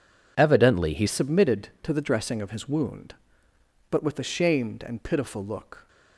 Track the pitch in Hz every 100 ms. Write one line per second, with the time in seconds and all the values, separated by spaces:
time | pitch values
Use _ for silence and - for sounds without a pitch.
0 | _ _ _ - 151 131 131 90 80 76
1 | 104 - 139 170 190 101 - _ - 151
2 | 147 113 - 117 101 110 - 151 131 101
3 | - - _ _ _ _ _ _ _ 160
4 | 151 - 123 - 175 147 113 107 - 117
5 | - 160 123 107 98 101 - - _ _
6 | _